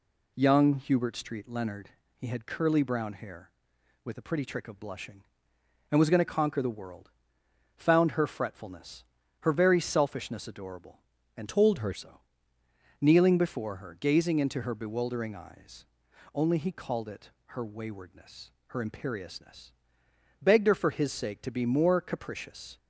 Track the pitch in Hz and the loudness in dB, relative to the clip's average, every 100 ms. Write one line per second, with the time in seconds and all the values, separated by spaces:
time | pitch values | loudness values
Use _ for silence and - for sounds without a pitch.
0 | _ _ _ - 135 139 147 139 - 131 | _ _ _ 0 4 6 6 2 0 0
1 | 120 - - 113 113 120 113 101 95 _ | 0 -6 -10 -10 -8 -6 -4 -6 -14 _
2 | _ _ 123 120 - - 160 156 127 120 | _ _ -8 -8 -8 -2 2 2 0 -2
3 | 110 101 107 85 90 _ _ _ _ _ | -4 -10 -14 -16 -20 _ _ _ _ _
4 | 127 120 - 160 131 123 - 98 104 95 | -12 -12 -6 -6 -4 -8 -10 -14 -12 -10
5 | - 101 _ _ _ _ _ _ _ 147 | -14 -18 _ _ _ _ _ _ _ 2
6 | 156 175 170 - 151 143 123 107 92 90 | 4 4 2 0 -2 -2 -4 -6 -12 -14
7 | - _ _ _ _ _ _ _ - 165 | -20 _ _ _ _ _ _ _ 4 4
8 | 165 131 147 - 117 - 104 87 - - | 4 0 -2 -2 -8 -6 -14 -14 -18 -20
9 | _ _ _ _ 160 151 180 180 - 160 | _ _ _ _ -2 4 4 4 2 0
10 | 143 127 - 110 - 104 95 90 82 - | 0 -4 -8 -10 -10 -12 -12 -12 -16 -20
11 | _ _ _ - 107 - 214 165 107 92 | _ _ _ -14 -4 4 4 4 -4 -6
12 | 87 - _ _ _ _ _ _ _ _ | -14 -20 _ _ _ _ _ _ _ _
13 | 147 170 185 180 175 131 107 92 92 85 | 6 8 6 4 2 -2 -8 -10 -14 -4
14 | 143 151 165 160 139 135 113 110 110 113 | 2 2 2 0 0 -2 -6 -6 -6 -4
15 | 120 120 113 98 82 85 - - _ _ | -4 -4 -6 -10 -16 -20 -20 -20 _ _
16 | _ _ - 143 160 170 165 - - 117 | _ _ -10 -2 0 0 -2 -8 -6 -6
17 | 107 101 - _ _ - 113 104 110 98 | -6 -14 -18 _ _ -10 -8 -8 -10 -10
18 | 92 120 - - - _ _ 127 110 - | -16 -20 -20 -20 -20 _ _ -6 -6 -6
19 | 143 107 90 - - - - _ _ _ | -8 -6 -10 -16 -20 -20 -20 _ _ _
20 | _ _ _ _ 156 220 208 190 165 - | _ _ _ _ 6 6 6 2 0 0
21 | 143 - 113 104 - 120 120 135 170 180 | -4 -2 -6 -6 -6 -2 0 4 4 2
22 | - - - 110 - - - - | -2 -8 -8 -12 -12 -18 -20 -20